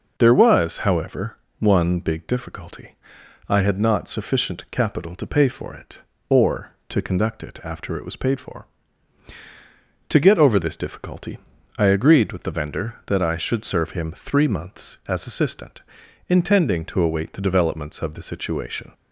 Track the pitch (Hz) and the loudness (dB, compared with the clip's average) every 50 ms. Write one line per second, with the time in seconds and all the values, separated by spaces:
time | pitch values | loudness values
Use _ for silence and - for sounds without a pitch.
0 | _ _ _ _ 120 117 123 160 226 240 185 107 85 85 - - - 104 92 82 | _ _ _ _ 6 6 8 8 6 6 6 4 2 0 -4 -2 0 0 0 0
1 | 80 - - 78 98 110 - _ _ _ _ _ 113 104 98 90 85 87 90 87 | -2 -4 -6 -6 -8 -8 -8 _ _ _ _ _ 2 4 4 4 4 2 0 0
2 | - - 80 80 _ - 123 127 - - - - 90 90 - - - - _ _ | -2 -2 -4 -4 _ -4 -4 -4 -4 -10 -14 -14 -14 -14 -16 -16 -18 -20 _ _
3 | _ - - - - - - _ - - 101 101 95 101 95 95 107 113 107 92 | _ -20 -20 -20 -20 -20 -20 _ -4 0 0 2 2 2 0 2 2 2 2 0
4 | - - - - - - 139 123 - - 87 - - _ - - 117 101 - - | -2 -4 -6 -6 -2 -2 -2 -2 -2 -4 -8 -10 -12 _ -2 -2 -2 -2 -2 -6
5 | 85 82 87 - 110 - - 147 143 127 - - - - - - - _ - - | -8 -8 -10 -10 -10 -2 2 2 2 2 0 -6 -12 -12 -12 -14 -16 _ -20 -20
6 | _ _ _ _ _ _ 131 131 110 85 67 - - - _ _ _ _ - 107 | _ _ _ _ _ _ 4 4 4 4 0 -4 -8 -18 _ _ _ _ -4 -4
7 | - - 95 90 107 - - - - - - - - 82 82 - - - 85 - | -2 0 0 0 0 -2 -4 -8 -16 -14 -14 -12 -10 -10 -10 -10 -8 -6 -6 -6
8 | - - - - - 131 123 - - - - - - _ _ _ _ _ _ _ | -6 -10 -10 -4 -2 -2 -2 -2 -6 -16 -16 -16 -18 _ _ _ _ _ _ _
9 | _ _ _ _ _ - - - - - - - - - _ _ _ _ _ _ | _ _ _ _ _ -20 -20 -20 -20 -20 -20 -20 -20 -20 _ _ _ _ _ _
10 | _ _ - 147 147 185 214 185 151 131 107 98 80 82 - - 87 78 - - | _ _ 2 6 6 6 6 6 6 6 4 2 0 0 -4 -4 -8 -8 -8 -12
11 | - - - - - 92 92 - _ _ _ _ _ _ _ - 107 98 98 98 | -12 -12 -12 -12 -12 -12 -12 -12 _ _ _ _ _ _ _ 2 2 4 4 4
12 | 113 143 165 139 107 - - 87 - 90 78 76 76 73 69 82 101 117 - - | 6 6 6 6 4 0 -4 -6 -6 -4 -4 -4 -4 -4 -4 -6 -6 -6 -8 -14
13 | _ - 101 95 90 82 82 80 - - 123 110 - - - 87 80 - - 87 | _ -2 0 0 0 0 -2 -4 -2 -2 -4 -4 -2 -2 -2 -2 -2 -2 -4 -6
14 | 80 80 76 - - - - 143 151 143 104 76 85 95 _ - - - - _ | -6 -6 -8 -10 -8 0 2 2 2 2 0 -4 -6 -10 _ -8 -8 -8 -8 _
15 | _ - 95 87 - 117 - - 160 135 - - - - _ - - _ - - | _ -6 -4 -4 -4 -6 -2 -2 -2 -2 -2 -6 -10 -16 _ -20 -20 _ -20 -20
16 | - - _ _ _ _ 180 185 175 - 202 196 170 117 92 82 80 - - 101 | -20 -20 _ _ _ _ 2 2 4 4 2 2 4 2 0 -2 -2 -2 0 2
17 | 85 80 80 78 78 - - - 98 95 87 92 87 80 - 78 76 76 - - | 2 2 0 -2 -4 -6 -8 -4 -2 2 2 2 2 2 0 -4 -8 -10 -8 -6
18 | - 78 76 87 85 - 85 - - - 82 71 60 - - - - - _ _ | -6 -6 -6 -8 -8 -8 -8 -8 -6 -4 -4 -4 -4 -6 -10 -12 -12 -14 _ _
19 | _ _ | _ _